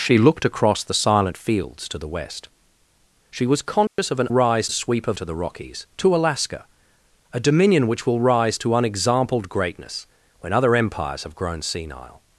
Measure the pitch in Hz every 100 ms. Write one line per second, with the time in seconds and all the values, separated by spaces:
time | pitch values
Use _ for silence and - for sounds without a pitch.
0 | - 117 127 165 123 - 107 104 - -
1 | 113 104 95 - - 107 69 - - 82
2 | 76 82 73 - - _ _ _ _ _
3 | _ _ _ - 123 143 - - 214 -
4 | 180 131 123 123 120 113 107 - - 120
5 | 113 101 85 82 85 - 65 62 - -
6 | 190 170 160 143 - - - _ _ _
7 | _ _ _ 123 127 156 196 175 113 117
8 | - 120 123 120 113 - 117 117 120 101
9 | 104 123 127 123 95 101 90 - 69 -
10 | - _ _ _ 85 110 131 120 110 -
11 | 73 71 78 78 90 82 - 87 78 64
12 | 62 - _